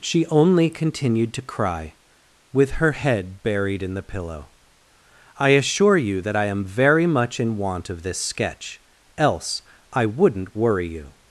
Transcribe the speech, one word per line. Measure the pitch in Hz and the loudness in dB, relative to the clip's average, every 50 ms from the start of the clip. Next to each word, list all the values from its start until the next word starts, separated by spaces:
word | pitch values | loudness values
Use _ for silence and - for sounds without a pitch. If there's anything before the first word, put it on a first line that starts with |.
| - | -6
She | - - 170 160 | 0 0 0 0
only | - 160 151 156 180 185 170 165 160 | 2 4 4 6 6 6 4 2 2
continued | 160 - 160 160 - - 143 123 113 113 113 113 - | 0 -2 -4 -4 -2 -2 -2 0 2 2 0 -2 -4
to | - | -10
cry, | 127 - - - 110 92 85 82 80 78 _ _ _ _ _ _ _ _ _ _ _ _ | -10 -10 -6 -4 -4 -2 -4 -6 -8 -12 _ _ _ _ _ _ _ _ _ _ _ _
with | - 131 139 131 | 2 2 2 2
her | - - 165 156 135 | 2 0 0 0 0
head | - - 147 120 101 90 92 95 98 - | 0 0 0 0 0 -2 -8 -14 -6 -4
buried | 117 104 101 101 98 98 92 95 | -2 -2 0 -2 -2 -4 -4 -4
in | 92 95 | -6 -6
the | 98 - | -8 -8
pillow. | - - 98 87 82 80 76 73 - _ _ _ _ _ _ _ _ _ _ _ _ _ _ _ - _ | -8 -8 -8 -8 -8 -10 -12 -14 -18 _ _ _ _ _ _ _ _ _ _ _ _ _ _ _ -20 _
'I | - 143 139 | 0 4 6
assure | 139 139 131 - - - 196 208 202 | 6 4 4 0 2 4 4 6 6
you | 180 127 101 98 95 | 4 2 0 -2 -2
that | 90 107 104 | -2 -2 0
I | 104 104 | 0 0
am | 104 98 101 98 | 0 -2 -4 -4
very | 95 95 120 131 143 151 160 170 | -4 0 2 4 4 6 4 4
much | 175 156 127 120 120 - - | 2 2 2 0 -2 -2 -4
in | 120 113 113 | -2 -2 -2
want | 101 98 95 92 87 87 - | -2 -4 -4 -4 -6 -6 -8
of | 92 85 82 | -10 -8 -6
this | 95 85 - | -8 -6 -6
sketch, | - - - - 113 87 - _ - - - - _ _ _ _ _ _ _ | -6 -8 -4 -4 -4 -4 -4 _ -16 -16 -16 -18 _ _ _ _ _ _ _
else | - 156 135 92 82 - - - - _ - - _ _ _ - | 0 2 2 2 0 -6 -8 -8 -8 _ -14 -20 _ _ _ -2
I | 131 117 | 0 0
wouldn't | 107 107 143 202 175 104 95 92 - _ | 0 2 2 2 2 2 0 -8 -8 _
worry | 107 113 117 104 92 87 | 0 0 0 2 0 -2
you. | 85 80 80 73 69 - _ _ _ | -6 -8 -12 -14 -16 -20 _ _ _